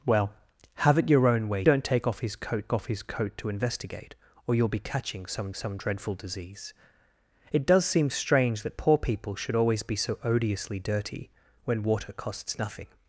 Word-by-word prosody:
"Well, 105 -6 +3 0.4
have 145 +1 +5
it 165 - +3
your 135 -4 +7
own 115 -3 +3
way, 100 -2 -2
don't 140 +2 +6
take 125 -3 +1
off 120 -5 -1
his 115 -4 -4
coat 105 0 -5
off 115 -5 0
his 110 -4 -4
coat 105 0 -5
to - - -6
investigate, 120 +4 -5 0.3
or 120 - +1
you'll 115 -1 +3
be 110 - -2
catching 105 -5 -5
some 95 +1 -5
some 100 +1 -6
dreadful 100 +1 -4
disease. 95 +1 -10 0.8
It 150 -3 +1
does 180 +2 +7
seem 155 -6 +3
strange 125 -5 +2
that - - -7
poor 155 -1 +5
people 105 -6 -4
should 115 - -2
always 115 -2 +3
be 110 0 -4
so 105 +2 -1
odiously 115 -4 0
dirty, 105 +2 -4 0.3
when 115 -3 -1
water 110 -1 -1
costs - - -6
nothing." - - -6
110 Hz, 190 wpm, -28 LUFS, 105-125 Hz, 0.8 s, your